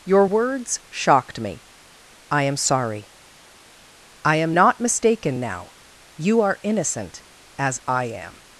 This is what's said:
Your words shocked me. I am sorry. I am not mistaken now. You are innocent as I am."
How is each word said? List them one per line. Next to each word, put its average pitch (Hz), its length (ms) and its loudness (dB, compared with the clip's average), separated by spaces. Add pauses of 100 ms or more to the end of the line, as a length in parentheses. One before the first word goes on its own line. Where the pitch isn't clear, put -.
Your 196 220 4
words 233 560 -2 (100)
shocked - 520 2
me. 101 240 -8 (680)
I 147 120 2
am 139 120 -2
sorry. 117 560 -4 (1120)
I 156 120 4
am 165 200 0
not 196 260 4
mistaken 220 580 0
now. 95 360 -8 (420)
You 208 240 2
are 196 240 0
innocent 180 600 -4 (340)
as 135 280 -4
I 127 200 -2
am." 90 400 -12 (140)